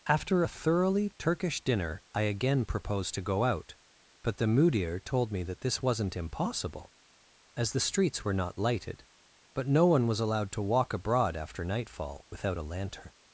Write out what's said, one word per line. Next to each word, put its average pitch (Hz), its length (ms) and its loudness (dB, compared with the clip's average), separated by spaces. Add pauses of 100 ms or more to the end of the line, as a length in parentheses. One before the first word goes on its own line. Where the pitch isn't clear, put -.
After 175 360 2
a 165 80 2
thoroughly 190 680 2
Turkish 170 440 -2
dinner, 92 400 0 (120)
I 107 80 0
again 113 420 2
proposed 101 500 -2
to 98 80 -4
go 98 220 0
out, 117 300 -2 (480)
but 113 140 -2
the 117 100 0
mudir 110 540 4
told 123 320 -2
me 92 100 -2
that 90 180 -6
this - 220 -4
wasn't 110 340 0
impossible, 85 760 -6 (640)
as 120 160 -2
the 131 100 -2
streets - 440 0
were 101 100 0
not 92 240 -2
lighted, 107 460 -2 (500)
but 131 120 -4
no 147 200 6
one 139 200 6
was 113 140 2
allowed 107 320 0
to 107 100 -2
walk 117 300 2
abroad 107 440 0
after 78 280 -6
nightfall 85 680 -6
without 87 280 -2
a 82 60 -6
lantern. 90 500 -8 (200)